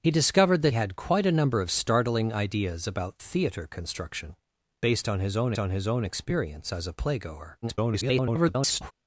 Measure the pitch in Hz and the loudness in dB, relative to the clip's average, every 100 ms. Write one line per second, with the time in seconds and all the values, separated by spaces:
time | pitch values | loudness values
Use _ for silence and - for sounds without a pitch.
0 | 165 156 139 185 190 175 147 117 104 - | 2 4 4 6 6 6 4 2 -2 -6
1 | - 185 190 160 143 113 90 - - 117 | 0 2 4 4 4 2 0 -2 2 2
2 | 120 117 110 107 104 104 95 85 92 92 | 4 0 0 0 0 0 -2 -4 -6 -6
3 | 90 _ - 180 175 90 82 - 87 - | -6 _ -6 -2 -2 -4 -10 -10 -8 -8
4 | 85 - 80 - _ _ _ _ 120 113 | -8 -10 -12 -16 _ _ _ _ 0 0
5 | - 98 98 101 123 110 98 95 95 123 | 0 0 0 0 0 0 -2 -2 -2 -2
6 | 101 - - 170 85 76 - 87 87 - | -2 -6 -4 -4 -4 -8 -8 -6 -8 -4
7 | 147 139 82 76 - - 113 - 117 104 | -4 -2 -6 -12 -16 -10 -6 -2 0 0
8 | 135 131 127 117 170 131 131 - - _ | 2 2 2 2 2 2 0 -2 -6 _